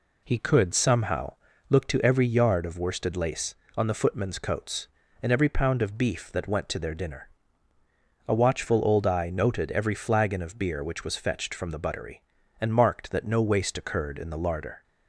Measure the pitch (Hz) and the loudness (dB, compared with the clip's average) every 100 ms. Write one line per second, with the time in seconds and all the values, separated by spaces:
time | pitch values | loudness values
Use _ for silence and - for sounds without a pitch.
0 | _ _ - 120 - 143 90 - - 120 | _ _ -4 -2 4 4 4 2 2 2
1 | 107 73 65 _ _ _ _ 135 - 127 | 2 -4 -6 _ _ _ _ 2 2 2
2 | 120 127 123 117 120 90 85 85 90 - | 4 4 2 4 4 2 -2 -4 -4 -2
3 | 92 85 82 - - - _ - 110 107 | -4 -2 -4 -4 -8 -10 _ -2 -2 2
4 | - - 95 - - 82 - - - _ | 0 0 -6 -6 -4 -4 -4 -10 -10 _
5 | _ _ 120 123 147 - 135 127 104 107 | _ _ 0 2 2 4 2 2 -2 0
6 | 127 85 - 92 90 101 - - 80 80 | -2 -2 -4 -6 -2 -4 -2 -6 -6 -6
7 | 87 67 - _ _ _ _ _ _ _ | -8 -8 -18 _ _ _ _ _ _ _
8 | _ _ - 117 123 127 - 113 107 107 | _ _ -2 4 4 2 2 2 4 4
9 | 101 90 87 92 113 117 76 80 107 101 | 4 0 -2 0 0 0 -2 -2 -2 -4
10 | - 110 107 95 82 - 95 73 71 85 | 0 2 2 -2 -6 -4 -4 -2 -4 -6
11 | - - - - - - 87 78 82 76 | -6 -4 -4 -4 -8 -6 -6 -4 -6 -6
12 | 58 62 _ _ _ _ 113 113 113 - | -12 -16 _ _ _ _ 0 4 4 2
13 | - 92 - 113 107 101 - - - 95 | -4 -4 0 0 4 2 0 -8 -4 -4
14 | 73 69 82 80 87 78 - - _ _ | -4 -8 -8 -4 -2 -2 -8 -14 _ _